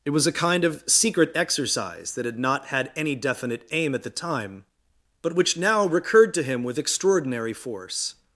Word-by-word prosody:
It - - -5
was 150 +1 +3
a 170 - +3
kind 175 +1 +1
of 165 -2 -1
secret 180 -8 +5
exercise 155 -7 -1
that 125 - -6
had 120 0 -6
not 130 +2 -1
had 130 -1 -2
any 155 -2 -2
definite 125 -3 -5
aim 155 -3 0
at 125 - -5
the - - -9
time, 105 - -7 0.6
but 165 0 -4
which 180 -2 +3
now 205 +3 +3
recurred 215 +6 +5
to 165 - 0
him 130 -3 -4
with 125 +4 -5
extraordinary 150 -7 0
force. - - -6
155 Hz, 185 wpm, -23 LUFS, 125-170 Hz, 0.6 s, secret